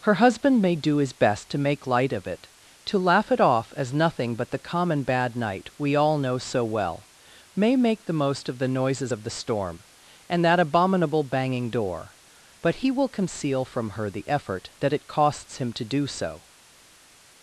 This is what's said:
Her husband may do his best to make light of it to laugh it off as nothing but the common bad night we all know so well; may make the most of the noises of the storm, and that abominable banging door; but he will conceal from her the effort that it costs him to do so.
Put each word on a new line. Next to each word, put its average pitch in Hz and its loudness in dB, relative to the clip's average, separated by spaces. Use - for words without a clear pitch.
Her 208 4
husband 240 4
may 175 4
do 147 2
his 139 0
best 107 2
to 147 -2
make 143 0
light 127 2
of 107 -6
it - -10
to - -2
laugh 185 2
it 247 2
off 131 4
as 127 -4
nothing 147 0
but 117 -6
the 139 -4
common 170 -2
bad 127 -2
night 107 -6
we 143 0
all 151 2
know 127 -2
so 123 -2
well; 101 -4
may 220 2
make 233 0
the 165 -2
most 139 -2
of 131 -10
the 127 -2
noises 131 -2
of 107 -6
the 117 -8
storm, 95 -4
and 175 2
that 170 4
abominable 165 2
banging 127 -2
door; 98 -6
but 170 0
he 262 0
will 262 0
conceal 135 -2
from 113 -4
her 107 -2
the 98 -8
effort 123 -4
that 143 0
it - -6
costs - 0
him 120 -6
to - -8
do 135 -2
so. 80 -8